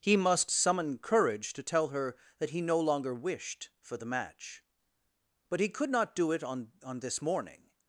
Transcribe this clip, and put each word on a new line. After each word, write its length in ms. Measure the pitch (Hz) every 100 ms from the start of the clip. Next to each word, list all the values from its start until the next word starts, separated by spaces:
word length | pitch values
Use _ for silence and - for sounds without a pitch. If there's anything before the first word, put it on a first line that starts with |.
He 160 | 202 202
must 320 | 185 180 -
summon 480 | - 180 185 156 127
courage 560 | - 226 151 104 104
to 80 | -
tell 280 | 127 165 156
her 280 | 139 131 - - _
that 100 | 151
he 120 | 165
no 180 | 170 165
longer 340 | 156 143 131
wished 560 | 123 160 139 - - - _
for 180 | - 120
the 80 |
match; 580 | 117 127 95 - - - _ _ _ _ _ _ _ _ _
but 120 | 175
he 100 | 202
could 220 | - 294
not 240 | 247 208
do 160 | - 165
it 120 | 160
on 280 | 135 131 113 _
on 180 | 131 127
this 220 | 123 -
morning. 480 | 147 180 95 67 _ _